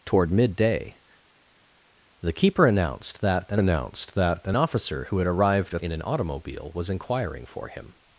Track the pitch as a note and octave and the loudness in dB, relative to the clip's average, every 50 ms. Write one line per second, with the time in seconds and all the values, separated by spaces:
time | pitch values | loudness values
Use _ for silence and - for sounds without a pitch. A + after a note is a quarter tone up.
0 | _ - - F#2+ F2+ D#2+ F2+ G#2 B2 A#2+ F2 - A2 A2+ G#2 C#2 - - - _ | _ 2 2 4 4 4 4 2 2 2 2 0 0 0 0 -2 -6 -10 -16 _
1 | _ _ _ _ _ _ _ _ _ _ _ _ _ _ _ _ _ _ _ _ | _ _ _ _ _ _ _ _ _ _ _ _ _ _ _ _ _ _ _ _
2 | _ _ _ _ - E2+ - - - G3 - - F3 B2+ G#2 G2 F2 D2 B1 - | _ _ _ _ -4 -4 0 4 2 2 6 6 6 6 6 4 2 0 -2 -4
3 | - - - - - G2 F#2 F2+ F#2 - G2+ G#2+ G2 F#2 E2+ D2 B1 - - - | -6 -8 -6 -2 0 0 0 0 -2 -2 0 2 4 4 2 2 0 -4 -8 -8
4 | - - - G2 F#2 E2+ G2+ - - F#2+ G2 B2+ D#3+ D#3+ - A2+ - - - C2+ | -8 -4 0 0 2 2 0 -2 -2 -2 0 0 0 0 0 -4 -2 -2 -4 -6
5 | - - G#2 F#2+ F2+ F2+ F2 F2+ G2+ G2 G2 G2 F#2 - - E2+ E2+ E2+ E2 D#2 | -6 -2 -2 0 0 2 2 2 4 4 4 2 0 -2 -4 -4 -4 -4 -6 -4
6 | - - C#3+ D#3 G2+ D#2+ D2 D#2 - - - - - - D#2+ F2 E2+ F2+ F#2+ F#2 | -4 -4 -4 -4 -4 -4 -6 -8 -8 -10 -12 -12 -12 -8 -8 -6 -4 -4 -4 -6
7 | - - B2 C3 A#2 D#2+ - - A#1+ - - - - - - - - - - _ | -4 -4 -4 -4 -2 -6 -8 -10 -14 -12 -12 -12 -12 -10 -14 -14 -16 -16 -20 _
8 | _ _ _ | _ _ _